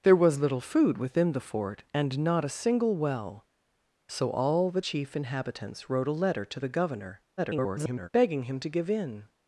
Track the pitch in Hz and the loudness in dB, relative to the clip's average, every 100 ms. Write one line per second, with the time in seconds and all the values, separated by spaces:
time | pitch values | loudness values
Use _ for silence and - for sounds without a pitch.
0 | 196 185 170 143 143 131 - 320 277 123 | 8 8 8 4 0 0 0 2 4 2
1 | 127 165 175 131 - 107 98 107 - 147 | 0 2 2 0 -4 -4 -4 -6 -4 -2
2 | 143 135 156 170 147 - 233 240 226 185 | 0 0 0 0 -2 -2 0 2 2 2
3 | 151 127 98 101 _ _ _ _ _ _ | 0 -2 -6 -12 _ _ _ _ _ _
4 | _ - 127 - 135 165 185 180 - 151 | _ -4 -2 2 2 2 2 0 -2 -4
5 | 139 147 131 131 127 - 107 113 - 131 | -4 -4 -4 -4 -6 -8 -12 -12 -2 0
6 | 131 151 190 127 101 - 135 151 175 113 | 0 0 0 0 -6 -6 -4 -2 -2 -4
7 | 95 98 _ - - 151 107 95 151 123 | -10 -16 _ -6 -2 0 -2 -2 -4 -6
8 | 90 233 247 143 120 135 156 165 170 214 | 0 2 2 0 -4 -6 -4 -4 -2 -4
9 | 160 107 107 _ | -4 -10 -16 _